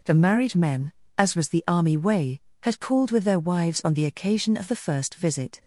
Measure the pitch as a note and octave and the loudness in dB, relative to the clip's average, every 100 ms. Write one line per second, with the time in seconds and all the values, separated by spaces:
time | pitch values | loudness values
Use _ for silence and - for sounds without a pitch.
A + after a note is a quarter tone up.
0 | - D#3+ F3+ A3 B3+ F3 E3 C3 C#3+ - | 4 4 4 2 2 0 0 -2 -6 -10
1 | - - G3 E3+ D#3 E3 - F3 E3 D#3 | -6 0 0 0 -2 -2 0 0 2 2
2 | F#3 G#3 C3+ C3+ - - A#3+ A3 - C4 | 0 0 -2 -6 -14 -6 -6 -4 -2 0
3 | C4 A3+ G3 F#3 E3 F3 E3+ D#3+ E3 D3+ | 2 0 2 0 0 0 0 0 0 0
4 | D3+ - F#3+ G#3+ A3 G#3+ F#3+ A#3 - C#3 | -2 -2 -2 0 0 -2 -2 -6 -2 -2
5 | C3+ - E3+ C#3+ B2+ - | -4 -2 -2 -2 -8 -10